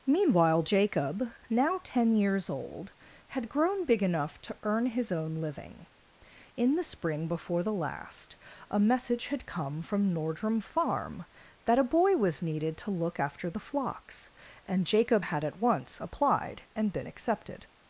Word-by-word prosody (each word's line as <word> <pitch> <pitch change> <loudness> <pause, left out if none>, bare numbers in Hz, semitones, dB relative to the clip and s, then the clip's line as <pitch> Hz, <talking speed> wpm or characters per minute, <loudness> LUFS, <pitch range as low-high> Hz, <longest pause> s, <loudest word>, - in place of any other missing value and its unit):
Meanwhile 175 - +5
Jacob, 200 - +1 0.2
now 290 +11 +3
ten 235 -2 +3
years 195 -3 +2
old, - - -7 0.3
had 255 -4 -5
grown 355 +6 +1
big 235 -8 +3
enough 165 -5 0
to - - -8
earn 220 +3 +1
his 245 -4 -2
own 160 -2 -2
living. 160 -1 -7 0.7
In 255 +4 +3
the 355 - 0
spring 165 - -3
before 170 +1 -2
the 215 - -1
last 170 -8 -6 0.3
a 205 - +1
message 240 +2 +2
had 285 -2 -4
come 155 -1 -5
from 200 +1 0
Nordrum 165 +8 -1
Farm 330 +11 -2 0.4
that 235 +3 +5
a - - +5
boy 345 +9 +5
was 185 - +1
needed 160 -1 -2
to 205 - -4
look 170 -1 -2
after 140 +5 -2
the 190 - -5
flocks, 280 +5 -5 0.4
and 185 -2 0
Jacob 220 +1 +4
had 150 -3 -2
at 150 +6 -6
once 240 0 +1
applied 285 -2 0
and 215 -2 0
been - - -5
accepted. - - -5
205 Hz, 160 wpm, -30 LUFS, 165-245 Hz, 0.7 s, Meanwhile